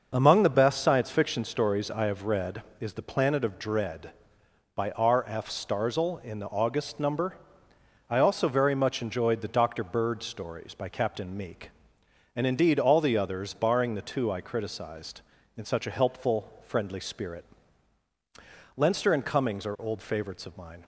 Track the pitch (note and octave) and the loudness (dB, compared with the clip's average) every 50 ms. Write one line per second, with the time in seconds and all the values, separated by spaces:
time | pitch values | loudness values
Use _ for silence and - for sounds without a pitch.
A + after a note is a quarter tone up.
0 | _ _ - B2+ C3+ D3 F3 G#3+ G#3 D#3+ B2 C3+ C3+ C#3 - - - E3 C#3+ C3 | _ _ 0 6 8 8 8 8 6 6 6 6 6 6 4 2 2 4 4 4
1 | A#2 - - D#3 D3 - - B2+ A2 - - - A2+ G#2 G2+ G2+ G#2 - - A2 | 2 2 2 0 0 2 -2 -6 -6 -4 -2 0 0 2 2 0 -2 -4 -2 -2
2 | A2 G#2 G2+ F#2+ G2 G#2+ G#2+ G2 F2+ F2+ F#2+ A2+ - - - _ A2+ G#2+ - - | 0 -2 -2 -2 -2 -2 0 0 -2 -4 -8 -10 -14 -16 -12 _ -10 -8 -8 -10
3 | G#2+ - - C#3+ C3+ C#3 D3+ C#3+ B2+ G#2+ F#2+ - - G#2+ G#2+ G#2+ G2+ F2 D#2+ D#2+ | -12 -6 -2 0 0 2 0 0 -2 -4 -4 -6 -6 -2 0 0 0 -2 -6 -10
4 | D#2+ D#2+ - _ _ _ _ _ _ _ _ _ _ _ _ - G2 G#2 - - | -14 -18 -20 _ _ _ _ _ _ _ _ _ _ _ _ -4 -4 -4 -2 2
5 | A2+ A#2 B2 B2+ - A2 G#2+ A2 - - - - - - G#2 G2+ A2 A#2+ A2+ D#3+ | 4 4 4 4 2 -2 -6 -6 -6 -6 -10 -10 -4 -4 -2 -2 -2 -2 0 -2
6 | E3 F3 F3 - - A2 G#2+ G#2 G2+ - - G2+ A2 A#2+ C#3 D3 C#3+ - - - | -2 -2 -4 -8 -10 -10 -10 -8 -8 -6 0 0 0 2 0 -2 -4 -4 -8 -2
7 | D3 D3 D3+ D3 E3+ F#3 - - - _ - _ _ _ _ _ _ _ _ _ | -2 -2 0 -2 -4 -4 -6 -12 -20 _ -20 _ _ _ _ _ _ _ _ _
8 | _ _ A#2+ B2+ C#3+ F#3+ G3 - - D#3 B2 C3+ C3+ C#3+ C#3 C3+ C3+ C3 - - | _ _ 2 4 4 4 4 2 -2 2 2 4 4 4 2 2 2 0 0 -2
9 | A#2+ A2 G#2 B2 A#2 A2+ A#2 A2 G#2+ G#2 - B2 A2+ A#2 - - G#2+ F2+ - A#2 | -6 -4 -2 0 2 2 2 0 -2 -2 2 2 2 2 2 -6 -8 -4 -2 -2
10 | A2+ A#2 A#2 G#2+ - - - - F#2 E2+ E2 E2 - - - - G2+ F2+ - - | 0 0 -2 -4 -8 -12 -10 -10 -10 -10 -10 -14 -14 -16 -12 -12 -12 -10 -2 -2
11 | A#2 G#2+ - - G2 F2+ F#2+ G2+ G2 E2+ E2+ - - - _ _ _ _ _ _ | -2 -2 -2 -6 -10 -8 -8 -8 -10 -10 -12 -16 -20 -20 _ _ _ _ _ _
12 | _ _ _ _ _ _ _ B2 B2 C3 C3 B2+ E3+ E3+ D3 C3+ B2 C3 D3 E3 | _ _ _ _ _ _ _ -2 0 0 2 4 4 4 4 4 6 6 6 6
13 | D3+ C#3+ A2+ G#2+ G2 F2+ F#2+ F#2 G2+ G2 - - A#2 A2+ A#2+ B2 B2 A#2+ A2 G2 | 4 2 2 2 0 0 -4 -6 -6 -8 -4 0 2 2 2 2 2 0 -4 -6
14 | - - - C#3 B2 G#2+ F#2+ F2+ - - - A#2 G#2 F#2 - - F#2 D#2 D#2+ D#2+ | -8 -6 -4 -2 -2 -2 -2 -4 -8 -6 -6 -6 -6 -6 -8 -10 -12 -12 -12 -14
15 | D#2+ - - - _ _ _ _ _ _ _ - G#2+ - C3 A2+ - A2+ F#2 G2 | -14 -16 -18 -18 _ _ _ _ _ _ _ -14 -4 -2 -2 -2 -2 -4 0 2
16 | B2+ B2 - - - B2+ A2+ G#2+ G2+ - - - - - - A#2+ G2+ F#2 F#2+ F#2+ | 0 0 0 -2 -2 -2 -2 -2 -4 -8 -20 -20 -14 -2 -2 -2 -2 -2 -8 -8
17 | - - - - G#2 F2 E2+ E2+ - _ - _ _ _ _ _ _ _ _ _ | -10 -10 -8 -8 -8 -8 -8 -12 -16 _ -20 _ _ _ _ _ _ _ _ _
18 | _ _ _ _ _ _ _ - - - - - - - _ - C#3+ E3+ G3+ - | _ _ _ _ _ _ _ -20 -20 -20 -20 -20 -20 -20 _ 2 2 2 2 2
19 | - - E3+ C#3+ A#2 - - C#3+ C3 A#2 G2+ G2 - G#2+ G#2 - A2+ A2 A2 G2 | 2 2 2 2 0 0 0 2 2 2 -2 -4 -6 -8 -8 -6 -4 -6 -6 -6
20 | - - A#2 G#2+ G#2 G2 F2+ - - F#2+ D#2+ - F2 E2 E2 F2 E2 | -4 -4 -2 -2 -2 -4 -10 -12 -14 -16 -14 -16 -16 -16 -16 -18 -18